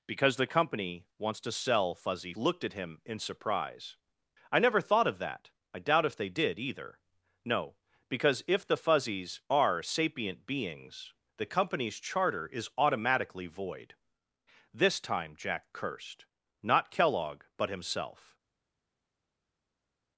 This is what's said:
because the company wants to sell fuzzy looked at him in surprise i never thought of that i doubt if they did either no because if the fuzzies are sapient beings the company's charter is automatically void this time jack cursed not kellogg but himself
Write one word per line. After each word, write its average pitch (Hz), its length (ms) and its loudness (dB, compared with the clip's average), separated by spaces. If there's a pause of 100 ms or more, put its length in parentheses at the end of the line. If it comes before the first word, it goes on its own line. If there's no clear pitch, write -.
because 127 280 2
the 131 120 2
company 98 600 0 (100)
wants 107 240 -2
to 117 100 -4
sell 104 420 2
fuzzy 90 420 -4
looked 151 280 0
at 98 100 -4
him 87 320 -8
in 90 140 -6
surprise 85 760 -4 (560)
i 147 60 4
never 214 220 6
thought 214 260 4
of 104 140 -2
that 80 320 -8 (200)
i 95 60 -12
doubt 151 280 4
if - 100 -2
they 101 140 -2
did 95 280 0
either 95 420 -10 (440)
no 95 320 -2 (320)
because 131 380 2
if 185 200 0
the 156 100 2
fuzzies 110 640 0 (100)
are 110 320 4
sapient 120 640 -2
beings 82 680 -8 (240)
the 107 80 -2
company's 160 540 -2
charter 117 480 -2
is - 280 -8
automatically 123 720 2
void 82 480 -10 (800)
this 170 280 2
time 82 360 -4
jack 87 360 -4
cursed - 540 -10 (360)
not 127 280 2
kellogg 87 540 0 (120)
but 101 140 0
himself 87 640 -8 (1900)